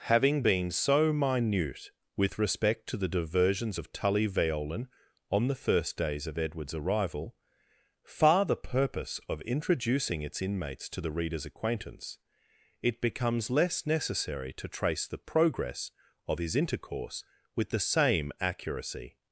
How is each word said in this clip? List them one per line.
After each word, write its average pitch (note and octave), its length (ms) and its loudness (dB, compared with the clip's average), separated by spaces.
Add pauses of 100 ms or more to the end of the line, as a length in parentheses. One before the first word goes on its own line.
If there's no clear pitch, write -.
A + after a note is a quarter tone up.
Having C3+ 380 4
been F#2 300 4
so D3+ 400 4
minute A#2+ 760 0 (260)
with G2 220 2
respect G#2+ 500 0
to - 80 -4
the G2 120 0
diversions F#2 680 2
of - 160 -8
Tully G#2 360 0
Veolan E2 580 0 (460)
on A2 160 2
the C3+ 80 0
first F2+ 400 2
days D2+ 320 -2
of D#2 100 -4
Edward's D#2 360 -4
arrival, E2+ 600 -2 (720)
far E3+ 400 4
the D3 120 2
purpose - 720 -2
of D#2 140 -2
introducing C3 800 0
its D2 180 -6
inmates F#2 500 -4
to - 100 -6
the D#2+ 100 -2
reader's D#2+ 360 -2
acquaintance, - 720 -6 (600)
it A#2 200 0
becomes A#2 500 0
less D#3 380 2
necessary D2+ 640 -2
to - 160 -10
trace - 400 -2
the - 100 -6
progress C3 720 0 (380)
of D#2 100 0
his E2+ 160 -2
intercourse F#2 680 -4 (320)
with A2+ 140 -2
the G#2+ 100 0
same G#2 500 2 (100)
accuracy. C2+ 800 -6 (140)